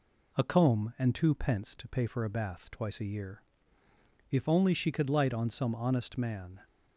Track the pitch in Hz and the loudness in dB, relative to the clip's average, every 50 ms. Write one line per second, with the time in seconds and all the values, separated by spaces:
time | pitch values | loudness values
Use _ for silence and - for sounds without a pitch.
0 | _ _ _ _ _ _ _ - 127 - - 180 175 139 113 107 107 113 - - | _ _ _ _ _ _ _ -2 -2 4 4 6 6 6 6 4 0 -4 -4 0
1 | 131 123 113 - - 160 143 - - - 120 98 107 - - - - - - 131 | 0 0 2 4 2 2 2 2 0 0 0 0 -2 -8 -12 -14 -14 -6 -4 -2
2 | 120 110 - 123 113 107 101 113 110 98 90 - - - - - 113 104 - - | -2 -2 -2 -4 -4 -2 -2 -4 -4 -4 -6 -10 -16 -20 -10 -8 -6 -6 -6 -6
3 | 110 101 101 104 98 95 101 - _ _ _ _ _ _ _ _ _ _ _ _ | -6 -6 -6 -6 -8 -10 -14 -18 _ _ _ _ _ _ _ _ _ _ _ _
4 | _ - _ _ _ _ - 131 - 165 160 180 190 190 175 - - 160 - - | _ -20 _ _ _ _ -2 0 2 4 4 4 4 4 2 2 0 -2 0 0
5 | 147 135 143 151 139 131 131 113 117 117 - - 135 117 113 117 117 127 131 123 | 0 0 2 2 2 0 0 0 -2 -2 -2 -2 -2 -2 -2 -2 0 0 0 0
6 | 117 - - 127 120 117 110 98 92 90 92 95 - _ _ _ _ _ _ | -2 -4 -4 -4 -4 -4 -4 -8 -10 -12 -16 -18 -20 _ _ _ _ _ _